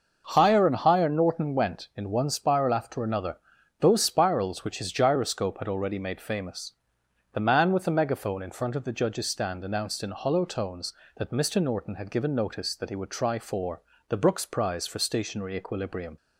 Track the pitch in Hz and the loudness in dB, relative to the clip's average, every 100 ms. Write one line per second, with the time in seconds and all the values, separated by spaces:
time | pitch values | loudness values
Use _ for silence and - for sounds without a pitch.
0 | _ _ - 156 185 214 185 120 156 180 | _ _ 2 6 8 8 6 4 4 6
1 | 160 151 165 170 151 135 104 - - - | 4 4 2 2 -2 2 0 -2 -12 -8
2 | 98 107 143 - 151 143 135 113 - - | -2 0 0 -2 0 2 2 0 -2 -6
3 | 113 110 90 78 _ _ _ _ 170 220 | -2 -2 -4 -8 _ _ _ _ 4 6
4 | - - 180 147 95 87 107 - 101 - | 2 4 4 4 0 -4 -8 -8 -6 2
5 | 127 143 113 - 98 - - 98 98 101 | 4 4 0 -2 -4 -2 -4 -2 -2 -2
6 | 95 92 - 107 90 - - _ _ _ | -4 -8 -4 -6 -6 -10 -16 _ _ _
7 | _ _ _ 110 107 135 175 185 180 156 | _ _ _ -2 4 4 4 2 2 0
8 | 151 135 107 95 92 - 123 135 127 117 | 0 -2 -2 -4 -8 -6 -4 -4 -6 -2
9 | 117 117 110 - 101 92 95 104 104 - | -2 -2 -6 -4 -4 -4 -4 -4 -4 -6
10 | 101 - 135 170 175 - 98 87 87 - | -6 -4 0 0 0 -4 -4 -6 -12 -14
11 | - - 104 123 151 202 151 110 - 101 | -20 -8 -4 -2 0 0 0 -2 -4 -10
12 | 101 123 143 139 135 - 92 - - 98 | -4 -2 -2 -2 -2 -4 -8 -6 -6 -6
13 | 95 - 117 117 - 101 90 82 _ _ | -8 -2 -2 -2 -4 -4 -4 -8 _ _
14 | _ 113 165 185 - - 101 85 - 110 | _ 2 2 2 -6 -2 -2 -2 -6 -6
15 | - 120 104 110 95 95 - 104 95 95 | -2 -2 -4 -6 -6 -6 -6 -6 -4 -6
16 | 85 78 _ | -8 -14 _